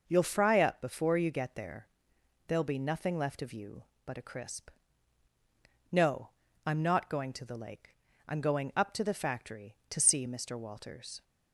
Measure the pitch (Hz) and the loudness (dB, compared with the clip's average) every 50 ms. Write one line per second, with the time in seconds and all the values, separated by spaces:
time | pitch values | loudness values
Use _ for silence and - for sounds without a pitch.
0 | _ _ 165 180 165 - - - 202 214 220 202 165 135 - - - 127 - - | _ _ 4 4 4 4 2 4 6 6 8 8 6 4 2 -2 -8 -8 -4 0
1 | 165 160 170 175 170 165 139 139 127 127 _ - 101 87 76 - - _ _ _ | 2 2 4 4 2 0 0 -2 -4 -4 _ -10 -10 -10 -10 -14 -16 _ _ _
2 | _ _ _ _ _ _ _ _ _ - 160 165 156 143 143 135 135 143 160 156 | _ _ _ _ _ _ _ _ _ -2 0 0 0 0 -2 0 0 -2 -2 -2
3 | - 185 180 160 143 139 - - 147 123 - 110 104 101 110 - - _ _ _ | -2 -2 0 0 -2 -2 -2 -6 -8 -8 -8 -10 -10 -10 -12 -16 -18 _ _ _
4 | _ - 127 123 - - - 127 120 - - - _ - - _ _ _ _ _ | _ -10 -10 -10 -12 -10 -10 -10 -10 -10 -12 -12 _ -18 -20 _ _ _ _ _
5 | _ _ _ _ _ _ _ _ _ _ _ _ _ - _ _ _ _ - 180 | _ _ _ _ _ _ _ _ _ _ _ _ _ -20 _ _ _ _ 4 6
6 | 170 151 127 117 113 - _ _ _ _ _ _ _ 156 151 156 160 170 180 180 | 6 6 4 -2 -10 -16 _ _ _ _ _ _ _ -2 0 2 2 2 2 2
7 | - - - 143 135 131 127 - 131 113 123 113 117 110 107 - - - _ _ | 0 0 -4 -2 -2 -4 -8 -10 -10 -10 -10 -10 -8 -12 -12 -16 -18 -20 _ _
8 | _ _ _ _ _ - 151 156 139 151 147 143 139 139 - - 202 - - - | _ _ _ _ _ -4 -4 0 2 2 2 2 0 0 0 0 0 0 0 -4
9 | 214 208 196 - - 147 127 120 _ - 110 107 101 107 - _ _ _ - - | -2 -2 -2 -2 -2 -2 -2 -4 _ -12 -14 -12 -12 -16 -18 _ _ _ -2 4
10 | - - - 143 127 123 123 123 - - 123 120 113 107 104 104 - 113 - - | 4 4 4 2 -2 -4 -6 -8 -6 -6 -8 -8 -8 -10 -10 -12 -12 -14 -14 -14
11 | - - - - _ _ _ _ _ _ | -14 -14 -14 -16 _ _ _ _ _ _